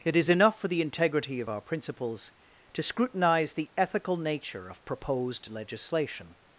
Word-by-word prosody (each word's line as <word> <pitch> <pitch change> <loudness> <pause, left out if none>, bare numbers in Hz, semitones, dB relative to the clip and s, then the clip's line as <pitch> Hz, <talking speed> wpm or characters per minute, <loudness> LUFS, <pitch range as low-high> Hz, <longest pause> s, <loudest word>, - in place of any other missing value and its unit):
It 165 0 0
is 170 0 +7
enough 215 +5 +6
for 195 - -3
the 175 -2 0
integrity 150 -4 0
of 115 -2 -6
our 105 -2 -5
principles 120 -7 -4 0.4
to - - -3
scrutinize 175 -10 +3
the 155 -2 -5
ethical 190 -1 0
nature 150 - -5
of - - -17
proposed 125 -5 -2
legislation. 110 - -3
155 Hz, 155 wpm, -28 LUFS, 120-175 Hz, 0.4 s, is